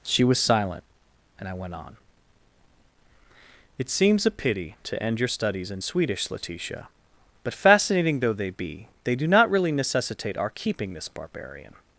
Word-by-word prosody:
She 125 - +3
was 125 0 +4
silent, 105 -6 +2 0.6
and 95 - -11
I 95 - -8
went 90 -2 -10
on: 80 -2 -15 1.8
"It 130 0 -5
seems 205 - +4
a 225 - +4
pity 95 - -4
to - - -6
end 115 +1 -2
your 125 0 +1
studies 100 -5 -3
in 95 -1 -9
Swedish, 175 - -2
Letitia, - - -9 0.6
but - - -5
fascinating 190 -7 +5
though 120 -3 +1
they 100 -3 -5
be, 90 -5 -11 0.2
they 125 - +1
do 155 +6 -2
not 225 +4 +8
really 185 -4 +2
necessitate 125 -7 -2
our 100 - -2
keeping 110 - -6
this 80 - -8
barbarian. - - -14
120 Hz, 160 wpm, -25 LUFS, -, 1.8 s, not